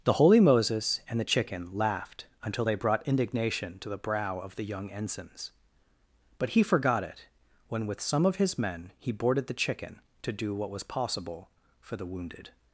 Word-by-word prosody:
The - - +5
Holy 175 +11 +9
Moses 115 - +5
and 115 -1 -3
the 110 - -1
Chicken 90 -8 0
laughed 110 +1 -3 0.2
until 110 +2 -3
they 110 -1 +1
brought 110 +10 0
indignation 115 -8 -1
to 105 - -9
the 100 - -5
brow 105 -3 -3
of 95 +1 -12
the 110 - -5
young 100 -1 -7
ensigns. 100 +1 -7 0.9
But 125 - -2
he 225 -1 +6
forgot 130 - +3
it - - -13 0.4
when 110 -1 -4
with 105 -1 -6
some 150 +5 +2
of 190 0 +3
his 195 -2 +2
men 90 -1 -5
he 125 - -4
boarded 125 +4 0
the 125 - -5
Chicken 120 - -3 0.2
to - - -4
do 105 -1 -4
what 105 -1 -4
was 100 -2 -6
possible - - -5 0.3
for - - -9
the 90 - -8
wounded. 90 -1 -10
110 Hz, 190 wpm, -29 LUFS, 100-125 Hz, 0.9 s, Holy